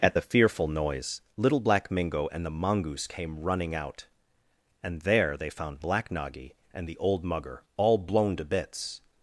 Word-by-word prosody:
At - - +6
the - - +3
fearful 115 -9 +4
noise 75 -4 -3
Little 135 +3 +4
Black 105 -5 +3
Mingo 85 -5 -1
and 85 +2 -6
the 80 - -5
mongoose 80 -4 -1
came 80 -2 -8
running 85 -1 -1
out, 75 -3 -7 0.7
and 85 -2 -7
there 100 -6 +4
they - - -6
found 75 -3 -9
Black 100 +7 0
Noggy 70 -6 -7 0.2
and 90 -3 -8
the 80 - -10
old 95 -2 +1
mugger 80 -4 -5
all 110 +2 +5
blown 100 0 +2
to 80 - -6
bits. 75 - -4
85 Hz, 175 wpm, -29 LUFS, 75-100 Hz, 0.7 s, At